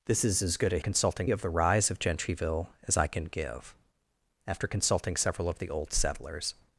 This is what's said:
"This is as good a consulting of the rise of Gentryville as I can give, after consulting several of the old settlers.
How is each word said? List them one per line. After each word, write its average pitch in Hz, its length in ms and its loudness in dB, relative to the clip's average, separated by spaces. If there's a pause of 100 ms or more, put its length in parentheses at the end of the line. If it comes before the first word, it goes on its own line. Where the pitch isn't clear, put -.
"This 113 200 2
is 101 160 2
as 92 160 0
good 92 160 2
a 87 60 0
consulting 95 520 0
of 104 120 0
the 92 80 -2
rise 85 400 4
of 85 100 -4
Gentryville 82 680 -2 (200)
as - 80 2
I 80 100 4
can 82 200 -4
give, 64 500 -8 (720)
after 98 180 -2
consulting 92 520 0
several 87 320 0
of 82 80 -4
the 87 120 -6
old 78 220 -4
settlers. 73 640 0 (240)